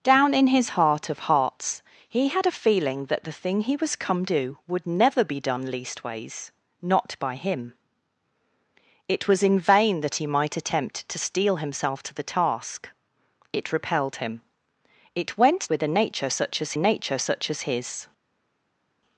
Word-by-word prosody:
Down 270 +2 +7
in 270 0 +6
his 260 -2 +4
heart 150 -3 +2
of - - -4
hearts - - 0 0.3
he 255 +4 +1
had 375 +5 +1
a 360 - 0
feeling 145 -11 +1
that - - -2
the 160 -1 -10
thing 190 +3 -1
he 265 +6 0
was 310 +1 -1
come 185 -1 -2
do 145 -7 -1
would 180 -1 -4
never 235 +9 +4
be 145 -8 -5
done 130 -1 -3
leastways, 120 -2 -8 0.3
not 190 +1 +1
by 130 -2 -3
him. 130 -7 -5 1.3
It - - -1
was 200 -1 +4
in 195 0 +5
vain 200 -1 +5
that 150 -2 -2
he 155 - -2
might 145 +1 0
attempt - - -3
to - - -5
steel 195 0 +1
himself 140 -3 -3
to - - -10
the - - -5
task. - - -2 0.6
It - - -4
repelled 160 -4 -1
him. 115 0 -6 0.7
It 175 +2 -4
went 265 - +5
with 155 -1 0
a 155 - +1
nature 165 -6 0
such 130 - -1
as 155 - -4
nature 160 -6 +1
such 130 - -1
as 155 - -4
his. 120 0 -4
170 Hz, 165 wpm, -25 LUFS, 140-210 Hz, 1.3 s, Down